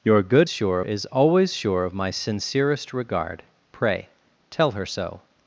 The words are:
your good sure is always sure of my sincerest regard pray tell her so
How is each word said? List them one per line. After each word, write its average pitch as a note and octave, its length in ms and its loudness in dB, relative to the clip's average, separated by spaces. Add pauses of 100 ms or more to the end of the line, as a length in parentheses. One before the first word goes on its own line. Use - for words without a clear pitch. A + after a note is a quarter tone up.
your G#2+ 200 6
good C3+ 260 4
sure F#2 320 -2
is G2+ 260 -4
always E3+ 460 4
sure F#2 320 0
of F2+ 80 -4
my F#2+ 180 -2
sincerest C3+ 840 -4
regard F2 480 -4 (300)
pray - 360 0 (420)
tell D#3 200 0
her G2 160 -6
so F2 340 -8 (260)